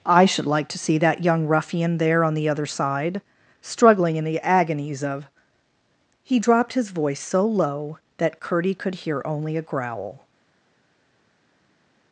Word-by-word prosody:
I 175 +1 +7
should 185 -6 0
like 150 0 0
to 185 - -7
see 165 -2 +1
that 160 0 +2
young 165 -2 +2
ruffian 165 +2 0
there 165 0 +3
on 160 -1 +1
the 155 0 -1
other 150 0 -2
side, 145 +7 -3 0.4
struggling 190 -9 +4
in 160 - -3
the 160 +1 -3
agonies 150 -6 0
of' 140 0 -6 0.9
He 255 -2 +1
dropped 235 +2 +3
his 255 -4 -1
voice 150 -6 -3
so 185 +7 0
low 155 -7 -2 0.2
that 160 -1 -2
Curdie 180 +2 -1
could 190 0 -6
hear 160 -6 -5
only 155 +1 -5
a - - -3
growl. 135 -7 -8
160 Hz, 155 wpm, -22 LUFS, 150-180 Hz, 0.9 s, I